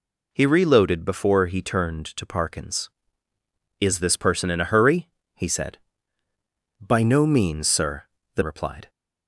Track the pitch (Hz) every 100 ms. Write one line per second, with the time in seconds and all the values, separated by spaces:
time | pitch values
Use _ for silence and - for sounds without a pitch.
0 | _ _ _ - 139 160 175 127 92 85
1 | 87 92 101 98 90 92 - 98 85 80
2 | 76 - - 90 82 - 71 - - _
3 | _ _ _ _ _ _ _ _ 98 85
4 | 87 - 90 85 92 85 85 110 123 175
5 | - _ _ _ 85 - - - _ _
6 | _ _ _ _ _ _ _ _ 101 117
7 | 113 139 156 143 90 76 76 - 76 71
8 | _ _ _ - 78 - 73 76 - _
9 | _ _